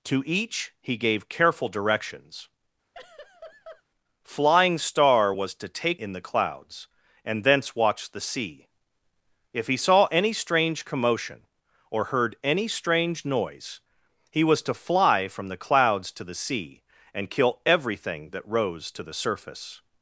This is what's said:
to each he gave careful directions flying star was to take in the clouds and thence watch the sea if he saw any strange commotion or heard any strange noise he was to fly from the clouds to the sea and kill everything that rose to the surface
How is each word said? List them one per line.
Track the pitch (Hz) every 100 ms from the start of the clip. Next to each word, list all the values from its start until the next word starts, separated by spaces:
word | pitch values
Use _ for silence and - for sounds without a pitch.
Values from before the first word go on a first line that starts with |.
to | - 135
each | 139 180 226 - - _
he | - 117
gave | 113 110 -
careful | - 170 165 120
directions | 101 104 107 - 69 69 - - _ _ _ _ - 719 640 784 740 640 - 659 - _ _ _ _
flying | - - 147 175 185 165
star | - - 143 120 101
was | 98 95 -
to | 95
take | - 170 170
in | 104
the | 92
clouds | - 117 90 69 - - - _ _ _ -
and | 110
thence | 127 139 - 120
watch | 110 - -
the | 101
sea | - 139 101 69 _ _ _ _ _ _ _ _ _
if | 117 110
he | 127
saw | - 190 190
any | 165 214
strange | 214 - 165 160 156 -
commotion | 139 120 117 - - _ _ _ _ _
or | 110 101
heard | 131 117 -
any | 139 151 226
strange | - 175 165 170 160 143
noise | 131 85 71 - - _ _ _ _ _
he | 156
was | 160 147
to | - 120
fly | - 180 185 104 95
from | - 98
the | 92
clouds | - 139 123 98 92
to | -
the | 98 107
sea | - 127 78 - _ _ _
and | 101 101
kill | - 123 - -
everything | 170 127 98 98 80 76
that | 92 -
rose | 113 101 85 -
to | -
the | 90 -
surface | 123 101 - - - - _ _